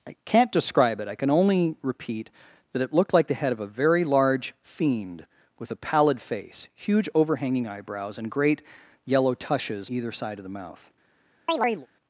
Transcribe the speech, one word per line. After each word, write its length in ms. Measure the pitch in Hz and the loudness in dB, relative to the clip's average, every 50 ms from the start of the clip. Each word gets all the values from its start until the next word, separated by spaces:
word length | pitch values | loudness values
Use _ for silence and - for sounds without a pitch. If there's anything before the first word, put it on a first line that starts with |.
| _ | _
I 80 | - - _ _ | -18 -18 _ _
can't 260 | - - 226 247 226 | 2 4 4 4 4
describe 480 | - 170 - - - 151 131 117 110 101 | 2 0 0 2 2 4 4 4 2 -4
it, 80 | 104 | -6
I 80 | 101 104 | -8 -6
can 140 | - 135 139 | -2 0 2
only 460 | 147 165 190 202 196 185 175 160 156 _ | 4 4 4 4 4 4 2 0 -2 _
repeat 480 | - 131 123 - - - 113 110 110 - _ _ - - _ _ _ _ - | -6 -6 -6 -6 -6 -6 -6 -6 -8 -12 _ _ -20 -20 _ _ _ _ -4
that 80 | 127 | -4
it 120 | 131 127 151 | -4 2 2
looked 200 | 160 196 - - | 2 2 4 4
like 140 | 170 156 | 2 4
the 60 | - 139 | 2 -2
head 180 | - 151 131 | -2 0 -2
of 80 | 123 107 | -2 -2
a 80 | 104 | -6
very 360 | 101 104 120 139 156 170 175 175 | -8 -4 0 2 2 4 2 2
large 520 | 147 139 135 135 135 131 131 131 - _ _ _ | 2 4 4 4 4 2 0 -4 -10 _ _ _
fiend 640 | - - - 160 147 127 110 101 92 87 80 78 _ _ _ _ _ _ _ | -20 -4 -2 0 0 0 0 -4 -8 -12 -16 -18 _ _ _ _ _ _ _
with 120 | 120 - | -12 -12
a 40 | 107 | -12
pallid 460 | _ - - - 156 151 151 135 117 | _ -6 0 2 4 4 4 2 0
face, 460 | - - 120 104 90 - - - - _ _ | -4 -8 -8 -8 -8 -12 -16 -18 -18 _ _
huge 340 | _ - - 208 214 196 - - | _ -2 0 0 0 0 2 2
overhanging 540 | 156 156 156 156 - 143 127 131 127 120 | 2 2 2 0 -2 0 -2 0 0 -2
eyebrows 500 | 107 101 101 101 - 104 101 101 104 104 | -4 -8 -12 -10 -10 -8 -6 -6 -6 -8
and 140 | 120 113 110 | -8 -10 -6
great 300 | - 139 143 151 151 - _ - - - - _ _ _ _ | -2 0 2 2 0 0 _ -20 -20 -20 -20 _ _ _ _
yellow 280 | 127 131 135 131 131 123 | 0 2 2 2 2 0
tushes 580 | _ - - 151 131 - - 110 101 98 | _ -2 -2 -2 -2 -2 -6 -8 -8 -8
either 260 | - 123 123 117 117 | -6 -6 -6 -6 -6
side 260 | 107 - 123 107 104 98 | -8 -8 -10 -10 -10 -10
of 40 | |
the 80 | 95 92 | -12 -12
mouth. 400 | 98 101 92 82 - - - _ _ _ _ _ _ _ _ _ _ _ _ - 330 285 262 240 220 165 127 _ _ _ _ | -12 -12 -12 -14 -16 -20 -20 _ _ _ _ _ _ _ _ _ _ _ _ -6 -2 0 0 -2 -2 -4 -10 _ _ _ _